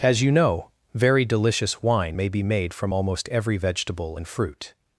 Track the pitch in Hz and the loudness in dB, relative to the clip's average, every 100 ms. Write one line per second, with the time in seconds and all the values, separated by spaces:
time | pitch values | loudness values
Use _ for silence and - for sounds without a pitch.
0 | 127 117 135 151 156 87 - _ _ 113 | 2 4 4 4 4 0 -6 _ _ 2
1 | 123 135 120 113 113 - 101 - 113 113 | 4 4 2 2 2 0 -4 -2 0 2
2 | 85 82 98 101 101 107 87 - 98 95 | 0 -2 -2 -2 0 0 -2 -4 -2 -2
3 | 95 92 - 120 110 101 92 87 - 87 | -2 -4 -2 -2 0 0 0 -2 -6 -6
4 | 82 82 85 - 92 - - _ _ | -8 -8 -8 -4 -4 -4 -18 _ _